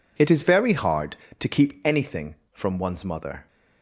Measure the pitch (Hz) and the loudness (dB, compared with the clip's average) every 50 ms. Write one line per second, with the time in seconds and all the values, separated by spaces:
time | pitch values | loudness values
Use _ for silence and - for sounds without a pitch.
0 | _ _ _ - 151 147 165 147 - - 180 196 240 247 190 135 - 90 78 76 | _ _ _ 2 4 4 4 2 4 4 4 4 4 2 0 0 0 -2 -2 -2
1 | 76 76 - - - - - _ - 120 - - 143 143 - - - 151 151 151 | -4 -6 -10 -16 -20 -20 -12 _ -6 -2 2 2 2 2 2 -2 -2 0 0 0
2 | 139 - - 87 76 76 76 _ _ _ _ - - 98 92 90 92 92 90 85 | -2 -4 -8 -10 -10 -10 -14 _ _ _ _ -4 -4 -4 -2 -2 -4 -4 -4 -6
3 | - 95 82 80 80 71 69 69 - _ _ _ _ _ _ _ | -6 -8 -8 -8 -8 -10 -12 -12 -16 _ _ _ _ _ _ _